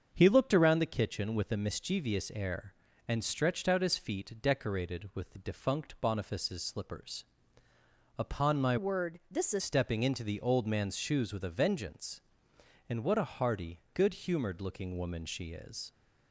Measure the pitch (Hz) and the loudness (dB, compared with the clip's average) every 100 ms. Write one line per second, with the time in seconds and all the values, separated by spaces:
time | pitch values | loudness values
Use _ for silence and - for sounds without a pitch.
0 | _ - 180 254 262 180 160 160 160 - | _ 6 8 8 6 6 8 6 0 0
1 | 110 - 104 110 98 104 104 - - 190 | 0 0 -2 0 0 0 -2 -4 -2 -2
2 | 135 101 - 107 95 87 101 _ _ _ | 0 -2 -4 -4 -4 -4 -8 _ _ _
3 | - 117 - - 156 - - 185 180 - | -4 -2 -2 0 0 2 0 2 0 -2
4 | - 98 - 110 139 135 110 98 87 87 | -4 -6 -6 -2 0 0 0 -2 -2 -6
5 | 101 - 87 98 - - - 147 - - | -6 -8 -8 -8 -10 -4 -2 -2 -6 -2
6 | 113 107 - 95 - 90 - - - - | -2 0 -4 -6 -6 -6 -8 -8 -10 -12
7 | - - - _ _ - _ _ _ _ | -12 -14 -14 _ _ -20 _ _ _ _
8 | _ - - - 147 147 131 123 190 190 | _ -8 -6 0 2 4 2 2 0 -2
9 | 175 165 _ - - 196 - 139 123 110 | -4 -8 _ -2 0 0 0 0 2 2
10 | 131 131 107 104 120 127 107 107 98 - | 0 0 -2 -2 2 2 2 0 -2 -4
11 | - 147 110 98 92 87 170 185 90 - | -2 0 0 -4 -6 0 0 0 -4 -10
12 | - - _ _ _ - - - - 117 | -12 -14 _ _ _ -20 -20 -20 -8 -4
13 | 127 220 151 - 123 101 85 85 _ - | 0 0 -2 -2 0 0 -4 -10 _ 0
14 | 196 185 - 170 110 87 95 - 92 90 | 0 0 -2 0 0 -2 -6 -6 -6 -4
15 | 87 85 80 - 85 85 - - - _ | -4 -4 -6 -8 -8 -10 -12 -12 -12 _
16 | _ _ _ | _ _ _